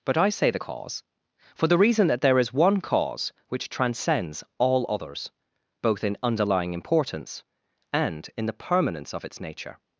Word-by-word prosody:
But 135 +2 +1
I 195 +5 +5
say 210 - +2
the - - -4
cause, - - -7 0.5
for 160 - +1
the 175 0 +5
reason 210 0 +6
that 120 - +1
there 130 -2 +5
is 125 -1 +2
one 185 +9 +4
cause - - -1 0.2
which - - -5
transcends 120 - -1
all 130 0 +3
others, 100 -9 -5 0.5
both 110 -2 0
in 100 -1 -1
underlying 100 -7 +1
importance 125 - -2 0.5
and 80 -1 -1
in 110 - -3
the 110 - -2
permanence 135 - -1
of - - -7
its - - -11
nature. - - -10
125 Hz, 170 wpm, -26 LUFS, 100-160 Hz, 0.5 s, reason